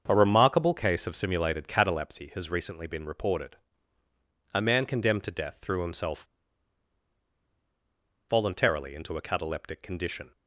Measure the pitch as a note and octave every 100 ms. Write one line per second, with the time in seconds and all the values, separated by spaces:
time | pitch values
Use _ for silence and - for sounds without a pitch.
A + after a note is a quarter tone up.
0 | - G#2 G2+ G#2+ C3+ F3 D#3+ E3+ G#2 E2+
1 | - D#2+ F#2+ F2+ E2 D#2 - A2+ G2 D#2+
2 | D2+ - C#2+ - E2 F2 - E2 E2 D#2+
3 | D2+ D2 G#2 E2+ C2+ - _ _ _ _
4 | _ _ _ _ _ G2 G#2+ B2 B2+ B2+
5 | A2 G#2+ - F2+ D2+ - - F#2 E2+ E2
6 | E2+ D#2 - _ _ _ _ _ _ _
7 | _ _ _ _ _ _ _ _ _ _
8 | _ _ _ A2+ G#2 F2+ A2+ D2+ C#2 D2
9 | D#2+ D#2 - F2+ D#2+ D#2+ - D#2+ - F2+
10 | F2 - D#2+ _